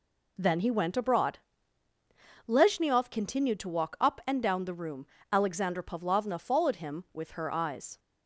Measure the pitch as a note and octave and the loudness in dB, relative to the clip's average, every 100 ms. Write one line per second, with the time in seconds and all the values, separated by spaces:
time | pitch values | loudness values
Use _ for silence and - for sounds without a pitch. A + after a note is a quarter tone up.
0 | _ _ _ - F3+ E3 A3 G#3+ E3+ B3 | _ _ _ 0 2 2 2 0 0 -2
1 | B3 A#3 C3+ - _ _ _ _ _ _ | 2 2 2 -4 _ _ _ _ _ _
2 | _ _ - - - A#3 G4+ - D#4+ B3 | _ _ -20 -18 0 6 6 6 2 2
3 | B3+ A#3 G3+ C4+ C#4 G3+ F#3 E3+ D#3+ - | 2 -6 -4 -2 0 -2 -2 -2 -4 2
4 | F#3 - - C4+ A3 F#3 F#3 F3 E3 C3+ | 0 0 -4 0 0 0 -4 -6 -8 -8
5 | - _ _ G3+ G3+ F3 F#3 F3+ E3+ E3+ | -14 _ _ 0 2 0 -4 -4 -6 -6
6 | F3+ G3 G#3+ E3+ - C4+ E4+ G#3 D#3 D3+ | 0 0 0 -8 0 2 2 -2 -6 -8
7 | - D#3 D#3+ - D#3+ D#3+ D#3+ C3 - - | -10 -10 -10 -6 -4 -2 -4 -6 -12 -18
8 | _ _ | _ _